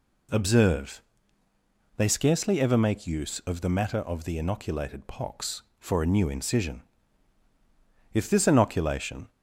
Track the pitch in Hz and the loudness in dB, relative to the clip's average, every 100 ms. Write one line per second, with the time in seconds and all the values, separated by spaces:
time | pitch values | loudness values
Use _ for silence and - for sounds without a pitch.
0 | _ _ _ 107 95 120 104 71 69 - | _ _ _ -2 4 6 6 4 -4 -18
1 | _ _ _ _ _ _ _ _ _ - | _ _ _ _ _ _ _ _ _ -2
2 | 107 - 139 160 - 185 131 120 110 101 | 0 2 2 2 0 0 4 4 4 0
3 | - 78 69 - - 85 90 92 104 110 | -4 -4 -4 -8 -6 -4 0 0 0 -4
4 | - 85 80 82 80 104 - 76 71 69 | -4 -6 -6 -4 -4 -4 -6 -6 -6 -10
5 | - - - - - - _ _ - 95 | -16 -12 -12 -10 -10 -10 _ _ -2 0
6 | 87 101 82 67 - 120 85 62 _ _ | 2 2 2 -2 -2 -2 -2 -8 _ _
7 | _ _ _ _ _ _ _ _ _ _ | _ _ _ _ _ _ _ _ _ _
8 | _ 110 - 202 - 139 104 - 78 69 | _ -4 0 2 4 4 4 0 -2 -4
9 | - 65 - _ | -8 -12 -18 _